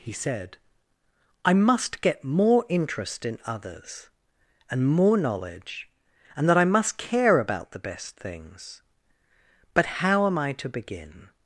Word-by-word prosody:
"He - - -11
said, - - -7 0.9
I 180 - +5
must 220 +5 +2
get 185 - 0
more 210 - +3
interest 155 - -4
in 115 -2 -6
others, 115 -2 -11 0.6
and 130 +1 0
more 185 +9 +4
knowledge, 95 - -6 0.4
and 150 +3 0
that 170 - +6
I 180 - +6
must 215 +4 +1
care 240 -2 +3
about 115 - -4
the - - -14
best - - -11
things, 80 -2 -14 0.9
but - - +1
how 195 +2 +3
am 190 -5 0
I 140 -1 -3
to 135 - -9
begin?" 100 - -13
160 Hz, 140 wpm, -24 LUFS, -, 0.9 s, that